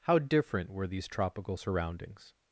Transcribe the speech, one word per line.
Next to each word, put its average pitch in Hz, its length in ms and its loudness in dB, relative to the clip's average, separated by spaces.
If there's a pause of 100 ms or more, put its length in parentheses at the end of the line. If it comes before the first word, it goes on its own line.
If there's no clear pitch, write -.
How 170 120 6
different 143 540 2
were 95 180 -4
these 92 200 -4
tropical 95 500 -2
surroundings! 90 800 -4 (180)